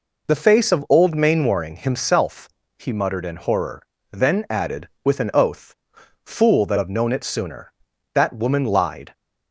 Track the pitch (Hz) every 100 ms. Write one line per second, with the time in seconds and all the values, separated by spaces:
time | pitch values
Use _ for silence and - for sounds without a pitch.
0 | _ _ - 151 208 220 - 156 - 151
1 | 180 156 151 160 131 95 80 82 135 127
2 | - 175 95 - - _ _ _ - 107
3 | 98 92 87 82 - 104 78 82 _ _
4 | _ 98 131 196 220 107 82 71 76 _
5 | 135 139 110 - 110 - - _ _ -
6 | - _ - - 233 143 95 101 92 101
7 | 117 127 - - 90 64 - _ _ _
8 | _ 139 151 113 120 143 127 98 85 73
9 | 69 _ _ _ _